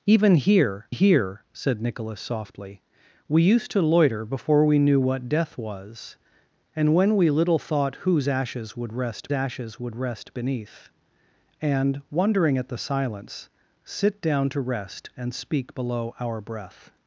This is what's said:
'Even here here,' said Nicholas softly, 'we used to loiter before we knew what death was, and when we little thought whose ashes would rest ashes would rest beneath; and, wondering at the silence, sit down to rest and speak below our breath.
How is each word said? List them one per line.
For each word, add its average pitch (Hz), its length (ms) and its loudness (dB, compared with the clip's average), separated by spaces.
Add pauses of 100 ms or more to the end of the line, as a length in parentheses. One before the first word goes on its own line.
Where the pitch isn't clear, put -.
'Even 202 300 6
here 131 540 2
here,' 123 640 2
said 120 280 -2
Nicholas 110 400 -6
softly, 104 600 -10 (480)
'we 160 140 2
used 214 300 2
to 196 100 2
loiter 156 420 4
before 147 400 2
we 151 140 4
knew 143 220 4
what 127 280 -2
death 156 300 -4
was, 107 580 -10 (580)
and 151 200 2
when 202 220 4
we 175 140 4
little 160 280 2
thought 143 380 -2
whose 151 320 0
ashes 127 480 -4
would 120 160 -6
rest 120 400 -4
ashes 131 480 -4
would 120 160 -6
rest 120 400 -6
beneath; 123 560 -6 (680)
and, 139 500 0
wondering 170 480 2
at 127 100 -4
the 120 100 -6
silence, 117 720 -6 (360)
sit - 380 -2
down 143 280 0
to 143 100 -4
rest 117 560 -8
and 123 180 -6
speak - 400 -6
below 120 460 -4
our 117 200 -4
breath. 104 520 -12 (140)